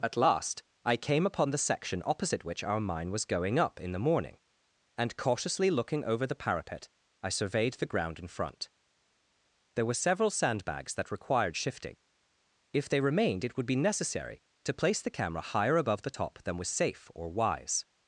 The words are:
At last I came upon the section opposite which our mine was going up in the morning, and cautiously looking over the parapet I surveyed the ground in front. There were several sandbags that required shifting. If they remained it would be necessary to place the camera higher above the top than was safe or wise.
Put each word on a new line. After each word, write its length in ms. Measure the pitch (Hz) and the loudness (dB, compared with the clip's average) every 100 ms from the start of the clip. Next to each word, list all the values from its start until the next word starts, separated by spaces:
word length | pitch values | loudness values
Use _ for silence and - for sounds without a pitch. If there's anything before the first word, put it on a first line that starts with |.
At 160 | 117 - | -2 4
last 460 | 147 90 - - _ _ | 4 4 -2 -8 _ _
I 140 | 120 120 | 0 0
came 280 | - 147 | 2 2
upon 260 | 185 - 143 | 2 2 2
the 60 | 147 | 2
section 440 | - - - 92 | 0 -2 -2 -2
opposite 380 | 107 151 185 90 | -2 -2 -2 -2
which 200 | 82 85 | -2 -4
our 180 | - 107 | -2 0
mine 300 | 104 82 87 | 0 -2 -2
was 140 | 107 | -4
going 340 | - 92 92 135 | -2 0 2 2
up 200 | 143 - | 0 -2
in 120 | 90 | -6
the 140 | 90 | -2
morning, 340 | 135 160 73 - _ _ _ _ _ - | 2 2 -2 -12 _ _ _ _ _ -4
and 180 | 120 | -4
cautiously 540 | - 135 123 185 - 190 | 0 0 2 0 2 2
looking 340 | 143 - 151 | 2 0 -2
over 220 | - 113 | 0 0
the 180 | 131 147 | 0 -2
parapet 460 | - 87 - - - _ _ _ | 0 -2 -2 -12 -14 _ _ _
I 80 | 95 | -4
surveyed 460 | - 101 113 120 | -2 0 2 0
the 100 | - | 0
ground 320 | - 98 82 80 | -2 0 -2 -4
in 100 | 87 | -10
front. 420 | - 80 - - _ _ _ _ _ _ _ _ _ _ | -4 -4 -4 -14 _ _ _ _ _ _ _ _ _ _
There 100 | - | -2
were 220 | 117 120 175 | 0 2 2
several 240 | 185 220 | 2 2
sandbags 640 | - 147 107 - 71 69 | 2 0 0 -2 -6 -6
that 160 | - - | -6 -4
required 440 | 101 - 127 98 | -6 0 2 2
shifting. 400 | 82 - - - - _ _ _ _ _ _ _ | 0 -4 -6 -12 -14 _ _ _ _ _ _ _
If 160 | 143 - | -4 2
they 120 | 143 | 2
remained 420 | 139 165 220 95 | 4 4 2 2
it 140 | 120 - | -2 -2
would 100 | 123 | 0
be 80 | |
necessary 680 | 131 185 208 - - 113 110 _ _ | 2 2 0 -2 -4 -6 -12 _ _
to 100 | - | -6
place 280 | - 160 214 | 0 2 2
the 140 | - | -2
camera 260 | - 92 80 | -2 -2 -2
higher 360 | - 107 110 165 | -2 2 4 4
above 240 | 123 104 | 2 0
the 160 | - | -2
top 240 | - 87 - | -4 -4 -4
than 140 | - 87 | -4 -2
was 120 | 90 | -2
safe 420 | - 165 - - | 0 0 -2 -16
or 160 | - 82 | -8 -4
wise. 560 | 95 110 73 60 - - _ | 2 2 2 -2 -4 -4 _